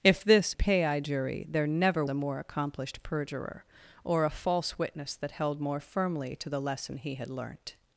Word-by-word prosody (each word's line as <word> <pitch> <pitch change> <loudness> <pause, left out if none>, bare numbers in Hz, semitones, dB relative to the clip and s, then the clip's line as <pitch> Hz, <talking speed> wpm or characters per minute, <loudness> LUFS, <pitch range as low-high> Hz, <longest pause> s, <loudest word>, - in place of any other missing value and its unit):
If 190 0 +8
this 210 -3 +8
pei 165 -8 +3
jury, 140 -2 -3
there 155 -2 +1
never 165 0 +3
a 135 - -1
more 140 -1 -2
accomplished 145 -3 -5
perjurer, 150 -3 -5 0.4
or 165 -2 +3
a 155 - +2
false 175 -1 -1
witness 150 -4 -4
that 145 0 -7
held 150 -1 -2
more 145 0 -1
firmly 160 -5 -2
to - - -7
the 145 -1 -2
lesson 135 -1 -4
he 135 +1 -6
had 120 -2 -8
learnt. 130 -1 -9
145 Hz, 180 wpm, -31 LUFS, 140-170 Hz, 0.4 s, If